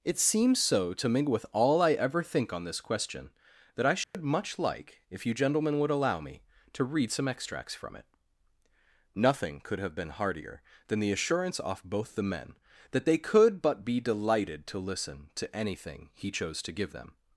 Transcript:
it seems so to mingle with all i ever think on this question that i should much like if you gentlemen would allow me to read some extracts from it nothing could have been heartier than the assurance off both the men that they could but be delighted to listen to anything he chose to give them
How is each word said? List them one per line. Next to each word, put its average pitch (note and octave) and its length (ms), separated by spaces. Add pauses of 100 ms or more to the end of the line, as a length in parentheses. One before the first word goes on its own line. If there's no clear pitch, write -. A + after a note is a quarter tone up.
it F3 140
seems B3 420
so F#2+ 360
to - 140
mingle C3+ 220
with A2 200
all C3+ 280
i E3+ 120
ever D3 320
think C3 280
on F2 120
this E2+ 180
question C#2+ 480 (460)
that A#2+ 100
i C#3+ 80
should F#3+ 300
much D3+ 340
like - 540
if - 160
you A#2 80
gentlemen D3 420
would D3 140
allow C3+ 280
me D2 220 (320)
to - 100
read C3+ 280
some C#3 160
extracts - 480
from - 200
it - 120 (1040)
nothing G2+ 460
could - 180
have F#2+ 160
been E2 160
heartier F2+ 540 (240)
than G#2+ 140
the G2+ 100
assurance F3 480
off - 240
both G2+ 320
the G#2+ 80
men F2+ 340 (320)
that - 160
they D#3+ 140
could G#3+ 440
but G2+ 220
be A#2+ 160
delighted G#2 680
to G2 120
listen E2 560
to - 180
anything E2+ 600
he G2 180
chose E2 300
to F2+ 100
give F#2 220
them B1 240 (220)